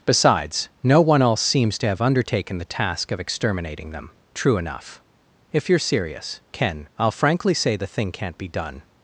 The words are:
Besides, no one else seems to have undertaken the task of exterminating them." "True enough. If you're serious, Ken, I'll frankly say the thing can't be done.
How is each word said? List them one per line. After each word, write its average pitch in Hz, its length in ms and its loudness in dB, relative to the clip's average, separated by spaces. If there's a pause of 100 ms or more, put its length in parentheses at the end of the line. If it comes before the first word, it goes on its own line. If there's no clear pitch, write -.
Besides, 95 640 2 (120)
no 135 200 6
one 151 200 6
else 117 200 4
seems 113 360 0
to 123 100 -2
have 98 140 -2
undertaken 120 560 0
the 85 80 -6
task - 460 -4
of 90 100 -4
exterminating 82 720 -4
them." 73 200 -12 (220)
"True 120 240 2
enough. 78 440 -8 (500)
If - 160 -2
you're 175 120 4
serious, - 640 -4 (100)
Ken, 80 360 -4 (100)
I'll 110 140 2
frankly 170 420 2
say 117 220 0
the 95 120 -6
thing 98 240 -4
can't 90 260 -8
be 95 100 -10
done. 78 360 -8 (200)